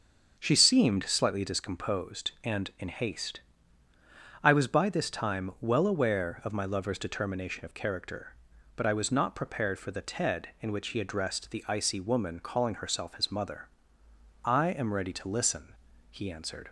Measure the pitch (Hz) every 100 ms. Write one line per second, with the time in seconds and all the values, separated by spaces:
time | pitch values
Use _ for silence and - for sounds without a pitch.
0 | _ _ _ - - 147 - 254 156 98
1 | - - 117 98 98 92 - 87 - 98
2 | 82 - - - 120 104 95 - 90 -
3 | 117 85 - - - _ _ - _ _
4 | - - - - 151 147 127 151 202 170
5 | - - 110 95 95 - 113 123 202 175
6 | 117 101 87 - 107 104 98 98 98 92
7 | 98 - 101 95 92 - 92 - 107 92
8 | - 85 - - - - - - 110 107
9 | 104 131 - - 147 - 104 92 - 95
10 | - - 165 85 - - 113 104 - 117
11 | 98 101 95 - - 110 - 104 - 101
12 | 95 123 92 85 - 123 120 98 - -
13 | 87 - - 104 101 76 - _ _ _
14 | - - - - - 127 170 156 117 101
15 | 92 90 95 110 - 80 - - - -
16 | - - 98 80 - 78 -